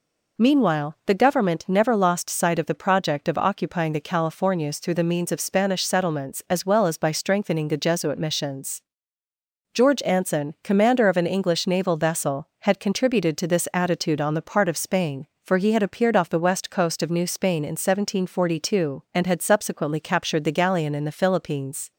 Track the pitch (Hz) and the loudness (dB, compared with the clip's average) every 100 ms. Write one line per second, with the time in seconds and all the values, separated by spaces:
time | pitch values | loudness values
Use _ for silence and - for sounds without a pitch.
0 | _ _ _ - 240 294 208 151 147 - | _ _ _ 2 4 4 2 0 -4 -6
1 | - 190 254 285 196 160 - 190 226 214 | -2 4 4 4 2 0 0 2 2 4
2 | 180 175 - - 175 170 156 160 - 190 | 2 0 -4 -2 0 0 -2 -4 2 0
3 | 175 147 - 151 185 - 170 185 160 151 | 0 -2 -2 0 -2 -2 -6 -2 -2 -4
4 | - 175 160 - 190 180 147 147 - 170 | -2 -2 -2 -2 -2 0 -4 -6 -4 0
5 | 170 175 170 165 - 190 196 180 - 185 | 0 0 -2 -4 -2 -2 0 -2 0 0
6 | 185 156 135 - - 175 185 214 185 160 | 0 -4 -6 -12 -4 -2 2 2 2 0
7 | 156 156 - 196 202 165 151 151 170 170 | -2 -2 0 0 0 -2 -2 -2 0 0
8 | 156 - 156 - 143 135 - - _ _ | -2 -2 -4 -4 -6 -8 -10 -12 _ _
9 | _ _ _ _ _ _ _ - 262 269 | _ _ _ _ _ _ _ 2 2 2
10 | - 185 185 156 143 - - 202 220 254 | 0 0 0 -4 -4 -10 0 4 4 4
11 | 208 180 175 190 185 165 - 180 185 160 | 4 2 0 0 0 0 0 0 0 0
12 | 160 165 151 139 - _ - 196 202 196 | 0 0 -4 -4 -8 _ -2 0 0 0
13 | 262 240 170 151 170 175 - 180 180 165 | 2 2 0 -2 0 0 0 -2 0 0
14 | - 151 151 156 - 208 185 151 - 185 | 0 -2 0 -2 -2 0 0 -2 -2 -2
15 | 165 135 - _ - 185 208 220 202 - | -2 -6 -12 _ -2 2 2 2 0 0
16 | 202 202 170 170 175 185 - - 170 - | 2 2 2 0 0 0 -4 -2 0 0
17 | 160 170 175 - 190 165 143 160 - 190 | -2 -2 -2 -2 0 0 -2 -4 0 0
18 | 202 190 160 - 175 160 - 202 151 135 | 0 -2 -2 0 0 0 0 0 0 -4
19 | _ 180 175 175 - 208 - - 147 151 | _ -2 0 -2 2 0 0 -4 -2 -4
20 | - 175 - 165 156 147 180 185 151 147 | -2 -2 0 -2 0 0 0 0 -2 -2
21 | 151 - 185 180 - 143 135 139 - | -6 0 0 0 -2 -6 -6 -10 -12